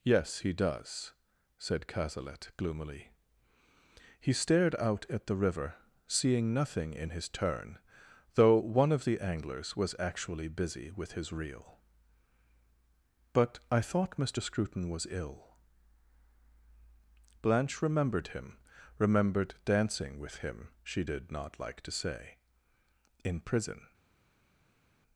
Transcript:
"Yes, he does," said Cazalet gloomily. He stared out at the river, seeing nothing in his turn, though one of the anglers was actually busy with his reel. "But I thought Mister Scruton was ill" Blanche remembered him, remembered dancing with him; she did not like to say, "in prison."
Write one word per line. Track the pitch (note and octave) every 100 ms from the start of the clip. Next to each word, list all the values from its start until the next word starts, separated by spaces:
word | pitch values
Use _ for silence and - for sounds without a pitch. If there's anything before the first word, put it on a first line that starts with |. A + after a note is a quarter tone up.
"Yes, | B2+ A2+ - -
he | G2
does," | F2+ F#2 C2 - - - _ _ _ _ _
said | - D#2+ -
Cazalet | - D2+ - C2+ C#2 - -
gloomily. | F2 D#2 D2+ C#2+ - _ _ _ _ _ _ _ _ - - _
He | -
stared | B2+ - E3 F3
out | - A#2 G2+ -
at | A#2 -
the |
river, | F#2+ G2 E2 C#2+ - - _ -
seeing | - C3 B2 A2+
nothing | A#2+ D3 G2+ D#2+
in | D2+ E2
his | E2+ -
turn, | - F#2 B1+ G1+ - _ - - - _
though | - A2+
one | A2+ A2+ A2+ C#3+
of | D3
the | - A2+
anglers | G2 E2 D2 C2 -
was | - F#2 -
actually | F2+ - - E2 D#2+
busy | D#2+ F2 C#2 C#2
with | G2 D#2+
his | - D#2
reel. | D#2+ D#2 B1 - - _ _ _ _ _ _ _ _ _ _ _ _ _ _ _
"But | B2 A#2+ - _
I | A#2
thought | - F3 F#3 -
Mister | C3 -
Scruton | - - G2+ G2 F2
was | E2 -
ill" | F#2 D2+ C#2 - _ _ _ _ _ _ _ _ _ - - - - - - _ - - -
Blanche | A2+ A#2 C#3 -
remembered | D#3 D#3 C#3 F#2+ -
him, | C#2 C2 - - - - -
remembered | G#2 G#2+ G2+ G2 F#2+ -
dancing | - G#2 G#2+ - C#2+ C#2
with | C#2+ -
him; | D2+ A1 A#1+ _
she | - -
did | D#2+ C#2+ -
not | D2+ D2 -
like | A#1 -
to | -
say, | - F2+ B1+ - - _ _ _ _ _ _ _ _
"in | F#2+ E2+
prison." | - A#2 G#2 - - _ _ _ _ _ _ _ _ _ _ _ _